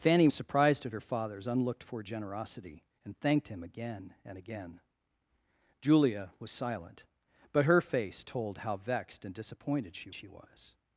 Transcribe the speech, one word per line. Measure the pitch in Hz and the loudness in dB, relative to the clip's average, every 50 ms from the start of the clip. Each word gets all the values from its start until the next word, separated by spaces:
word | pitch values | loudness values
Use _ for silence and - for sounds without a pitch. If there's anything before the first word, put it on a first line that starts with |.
Fanny | - 160 165 175 170 147 | 6 6 8 8 8 6
surprised | - - 123 - - 143 147 147 143 - - | 6 2 -8 0 2 4 6 6 4 2 -2
at | 123 | -8
her | 107 104 | -8 -8
father's | - - 127 113 113 107 104 98 98 | -6 -6 -4 -4 -4 -6 -8 -8 -6
unlooked | 123 120 127 123 123 120 _ - | -2 0 0 0 0 -2 _ -10
for | - 127 113 | -12 -10 -10
generosity, | 104 95 117 110 104 98 98 107 110 - - - 90 87 76 80 _ _ _ _ _ | -8 -8 -8 -8 -8 -6 -6 -8 -8 -8 -10 -14 -14 -16 -18 -20 _ _ _ _ _
and | 107 104 | -14 -12
thanked | _ - 147 151 147 - - | _ 2 4 4 4 2 -2
him | 113 90 | -12 -10
again | 82 87 - 113 117 117 113 98 95 92 - _ _ | -12 -12 -10 -10 -8 -8 -8 -10 -12 -16 -18 _ _
and | 110 95 95 | -14 -14 -14
again. | 90 - 110 104 92 87 85 87 _ _ _ _ _ _ _ _ _ _ _ _ _ _ _ _ _ _ _ _ | -12 -10 -10 -10 -10 -12 -14 -18 _ _ _ _ _ _ _ _ _ _ _ _ _ _ _ _ _ _ _ _
Julia | - 139 156 156 147 127 104 101 95 92 _ _ | 4 6 6 8 6 4 2 -2 -8 -12 _ _
was | 117 107 | -12 -10
silent, | - - 131 120 117 95 82 98 - - - _ _ _ _ _ _ _ _ _ | -6 -6 -4 -4 -4 -6 -8 -12 -18 -20 -20 _ _ _ _ _ _ _ _ _
but | - 147 139 | 2 2 6
her | 151 175 175 | 6 6 4
face | - - - 127 107 92 - - - | 4 2 -2 -2 -2 -2 -8 -12 -14
told | - - 127 113 104 95 - | -6 -6 -4 -4 -4 -6 -6
how | 113 113 104 95 | -4 -4 -6 -4
vexed | 101 113 123 113 92 - - - - | -4 -4 -4 -4 -4 -8 -16 -12 -12
and | 101 90 | -10 -10
disappointed | 113 107 - 120 _ - 143 143 147 110 85 85 | -10 -10 -10 -12 _ -4 -4 -2 -2 -4 -6 -12
she | - - 98 | -14 -16 -14
she | 87 - - | -16 -16 -16
was. | 98 87 82 - _ _ - - - _ _ _ _ _ | -16 -18 -20 -20 _ _ -20 -20 -20 _ _ _ _ _